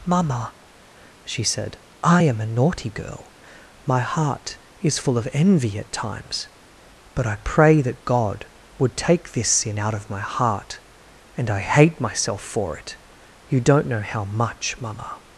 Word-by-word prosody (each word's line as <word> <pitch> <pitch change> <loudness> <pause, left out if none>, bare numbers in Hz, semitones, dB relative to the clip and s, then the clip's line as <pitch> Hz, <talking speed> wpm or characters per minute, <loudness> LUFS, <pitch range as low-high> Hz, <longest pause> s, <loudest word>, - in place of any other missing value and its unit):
"Mamma," 160 -10 0 0.7
she - - -5
said, - - -1 0.3
"I 175 0 +7
am 140 -9 +3
a 110 - -4
naughty 120 +4 0
girl; - - -12 0.5
my 130 0 +2
heart 145 +4 -3 0.2
is 155 -5 +1
full 135 -4 0
of 115 - -2
envy 145 - +3
at 110 - -10
times; - - -6 0.7
but 130 - -1
I 105 -1 -3
pray 155 -2 +6
that 125 -4 -5
God 120 -5 -1 0.3
would 130 -4 0
take 170 0 +1
this 120 -6 0
sin 105 -3 +3
out 105 +1 -2
of 110 0 -8
my 100 -2 -7
heart; - - -2 0.6
and 120 - -3
I 100 -2 -1
hate 150 - +5
myself 110 -8 -2
for - - -5
it - - -12 0.5
you 135 - +2
don't 145 +4 +4
know 115 -4 -2
how 110 +1 -5
much, 110 +3 -3
mamma." - - -10
125 Hz, 160 wpm, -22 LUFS, 110-150 Hz, 0.7 s, I